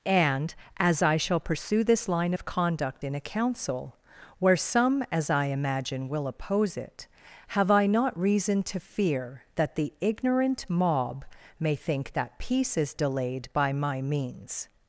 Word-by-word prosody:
And, 160 Hz, -5 st, +3 dB, 0.2 s
as 175 Hz, -4 st, +3 dB
I 155 Hz, 0 st, +5 dB
shall 170 Hz, +2 st, +1 dB
pursue 170 Hz, +8 st, 0 dB
this 230 Hz, -2 st, +3 dB
line 175 Hz, 0 st, +1 dB
of 180 Hz, -, -3 dB
conduct 160 Hz, -7 st, -2 dB
in 140 Hz, 0 st, -4 dB
a 145 Hz, -, -4 dB
council, 210 Hz, -, -3 dB, 0.4 s
where 185 Hz, -1 st, +6 dB
some, 255 Hz, -, +3 dB
as 165 Hz, -1 st, 0 dB
I 145 Hz, -2 st, +3 dB
imagine, 135 Hz, -1 st, -3 dB
will 145 Hz, -1 st, -3 dB
oppose 200 Hz, -, -1 dB
it, -, -, -10 dB, 0.4 s
have 200 Hz, -2 st, +2 dB
I 205 Hz, 0 st, +7 dB
not 225 Hz, -1 st, +2 dB
reason 200 Hz, +1 st, +2 dB
to 185 Hz, -, -5 dB
fear 135 Hz, -, -3 dB
that 160 Hz, -2 st, 0 dB
the 150 Hz, -2 st, -2 dB
ignorant 255 Hz, +5 st, +1 dB
mob 160 Hz, -6 st, 0 dB, 0.3 s
may 155 Hz, -2 st, +1 dB
think 140 Hz, -5 st, -4 dB
that 120 Hz, -, -4 dB
peace 255 Hz, -5 st, 0 dB
is 150 Hz, -5 st, +1 dB
delayed 130 Hz, -4 st, -3 dB
by 140 Hz, -2 st, +2 dB
my 140 Hz, -1 st, -2 dB
means? 135 Hz, -2 st, -3 dB
160 Hz, 155 wpm, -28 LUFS, 140-200 Hz, 0.4 s, I